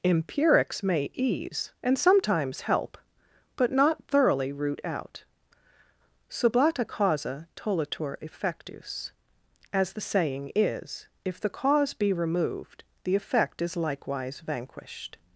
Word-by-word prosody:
Empirics 180 Hz, -, +3 dB
may 170 Hz, -8 st, 0 dB
ease, 260 Hz, 0 st, -2 dB
and 260 Hz, +1 st, +3 dB
sometimes 205 Hz, -, +4 dB
help, -, -, -1 dB, 0.6 s
but 250 Hz, -3 st, +2 dB
not 280 Hz, +4 st, +4 dB
thoroughly 140 Hz, -, +3 dB
root 145 Hz, 0 st, -3 dB
out; -, -, -7 dB, 1.1 s
sublata 245 Hz, +3 st, +3 dB
causa 160 Hz, -8 st, -1 dB
tollitur 155 Hz, -7 st, -3 dB
effectus 155 Hz, -, -6 dB, 0.6 s
as 190 Hz, -1 st, +1 dB
the 215 Hz, -, -7 dB
saying 140 Hz, -9 st, -1 dB
is, 215 Hz, 0 st, -1 dB, 0.2 s
if 185 Hz, -1 st, -4 dB
the 210 Hz, -, -1 dB
cause 285 Hz, +5 st, +2 dB
be 205 Hz, -2 st, +1 dB
removed, 170 Hz, -1 st, -2 dB, 0.2 s
the 185 Hz, -, +1 dB
effect 200 Hz, 0 st, +1 dB
is 170 Hz, +1 st, -2 dB
likewise 140 Hz, -4 st, -4 dB
vanquished. 150 Hz, -6 st, -8 dB
185 Hz, 115 wpm, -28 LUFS, 150-245 Hz, 1.1 s, sometimes